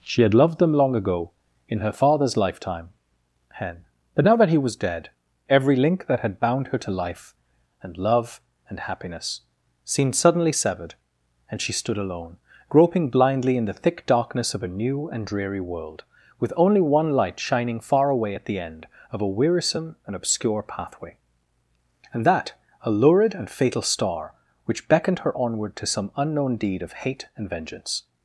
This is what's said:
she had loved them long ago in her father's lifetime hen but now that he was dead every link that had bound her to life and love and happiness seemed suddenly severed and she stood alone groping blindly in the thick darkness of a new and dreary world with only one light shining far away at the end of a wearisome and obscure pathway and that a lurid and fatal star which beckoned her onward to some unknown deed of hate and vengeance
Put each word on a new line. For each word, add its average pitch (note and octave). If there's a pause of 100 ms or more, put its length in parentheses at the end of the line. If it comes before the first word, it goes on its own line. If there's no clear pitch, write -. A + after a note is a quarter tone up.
she -
had G#2+
loved D#3
them E3
long C#3
ago F2+ (360)
in G#2+
her G#2+
father's C#3
lifetime F2+ (640)
hen E2+ (320)
but D3+
now G#3+
that A3
he D#3+
was B2+
dead F2 (400)
every C3+
link D#3
that B2+
had G2
bound B2+
her B2+
to -
life F2 (480)
and E2+
love A#2 (280)
and G2
happiness - (440)
seemed C3+
suddenly E3+
severed F2+ (540)
and -
she -
stood G#2+
alone F2 (320)
groping E3
blindly B2+
in A#2
the G#2
thick -
darkness A#2+
of G2+
a -
new B2+
and A2
dreary G2
world E2 (360)
with A#2+
only G3
one D#3
light G#2
shining A#2+
far C#3
away A2
at -
the G2+
end E2 (240)
of G#2
a G#2
wearisome D#3+ (100)
and G#2+
obscure G#2+
pathway - (960)
and A#2
that - (280)
a A2+
lurid E3
and G2
fatal A#2+
star E2+ (320)
which -
beckoned E3+
her -
onward A2+
to -
some G2+
unknown C#3+
deed G2
of E2+
hate -
and G#2
vengeance - (200)